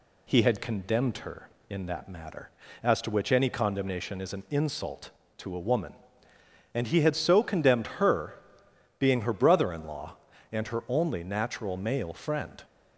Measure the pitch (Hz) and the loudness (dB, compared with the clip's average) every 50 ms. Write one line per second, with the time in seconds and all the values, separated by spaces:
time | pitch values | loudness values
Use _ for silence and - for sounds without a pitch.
0 | _ _ _ _ _ - - 120 107 123 107 - - - 113 101 90 - 110 117 | _ _ _ _ _ 4 4 6 6 6 2 0 -4 -4 -4 -4 -2 0 0 0
1 | 135 123 - - - 85 - - - - _ _ _ _ 101 98 92 87 87 - | 0 0 -2 -4 -10 -12 -12 -12 -16 -20 _ _ _ _ -8 -6 -4 -4 -6 -6
2 | - - 92 85 82 80 - - - - _ _ - - - - - 123 113 - | -6 -12 -12 -12 -12 -12 -12 -12 -14 -14 _ _ -20 -20 -18 -2 2 2 2 2
3 | - 113 104 107 98 - 135 127 135 127 - - 117 104 98 98 98 95 92 90 | 0 0 0 0 2 4 4 4 4 2 0 0 0 0 0 -2 -2 -2 -4 -4
4 | - - 98 92 95 92 - 98 - _ 147 143 156 147 - - 98 76 69 - | -4 -6 -6 -6 -6 -6 -8 -10 -8 _ -2 0 0 -2 -2 -4 -6 -6 -8 -10
5 | - - _ _ _ _ _ - - 101 90 90 87 107 123 113 87 78 - - | -14 -20 _ _ _ _ _ -12 -10 -8 -6 -4 0 0 0 0 0 -8 -14 -18
6 | - _ _ _ _ _ _ _ _ _ _ - _ _ _ 120 120 110 156 170 | -20 _ _ _ _ _ _ _ _ _ _ -20 _ _ _ -4 -2 2 2 4
7 | 147 160 147 - - - 180 208 208 - - 175 139 135 123 117 107 - - - | 4 4 2 2 4 6 6 6 4 2 0 4 4 4 4 4 0 -6 -2 2
8 | 196 196 123 82 76 - - - - - - - _ _ _ _ _ _ _ _ | 2 2 2 2 -2 -8 -12 -18 -20 -20 -20 -20 _ _ _ _ _ _ _ _
9 | 139 135 131 123 107 120 107 90 127 156 180 170 139 90 87 80 78 78 73 73 | 2 2 2 2 0 -2 0 4 6 6 6 6 4 -2 -2 -6 -8 -8 -8 -8
10 | 73 90 - - _ _ - - - _ - 110 107 - 117 117 - - 123 147 | -10 -12 -14 -18 _ _ -20 -20 -14 _ -4 -4 -4 -2 -4 -4 -2 0 0 0
11 | 170 170 120 87 85 90 101 104 110 120 - - 113 98 92 92 98 113 131 135 | 0 0 -2 -4 -4 -4 -2 -2 -2 -4 -4 -6 -4 -4 -4 -2 -2 -2 -2 -2
12 | 92 82 85 - - - 156 147 92 - - - - _ _ _ _ _ _ | -4 -6 -8 -8 -6 -4 -4 -4 -4 -8 -12 -18 -20 _ _ _ _ _ _